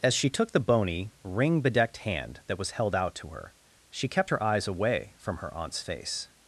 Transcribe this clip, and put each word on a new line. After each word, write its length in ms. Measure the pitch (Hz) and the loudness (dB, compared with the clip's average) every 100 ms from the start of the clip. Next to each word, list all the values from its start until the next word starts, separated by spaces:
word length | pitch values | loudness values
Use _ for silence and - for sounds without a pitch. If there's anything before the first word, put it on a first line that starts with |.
As 120 | 131 | 4
she 160 | - 139 | 4 2
took 180 | - 226 | 2 2
the 100 | 185 | 2
bony, 520 | 117 117 95 85 101 - | 4 4 4 -2 -6 -10
ring 400 | 95 95 147 165 | -6 0 2 4
bedecked 360 | 127 117 117 - | 4 4 2 0
hand 440 | 110 82 58 - - | -4 -4 -6 -12 -6
that 100 | 95 | -4
was 140 | 95 | -4
held 240 | - 107 | 0 0
out 180 | 95 90 | 0 -2
to 120 | - 78 | -4 -12
her, 260 | 64 50 _ _ _ _ | -12 -14 _ _ _ _
she 160 | - 135 | -6 -2
kept 240 | 190 190 | 0 0
her 120 | 151 | 0
eyes 280 | 107 107 104 | 2 2 0
away 460 | 90 110 95 - - | 0 2 2 -2 -8
from 220 | - 85 | -6 -6
her 140 | 87 | -6
aunt's 280 | 82 78 - | -8 -8 -8
face. 480 | - 71 - - - _ | -6 -8 -6 -8 -10 _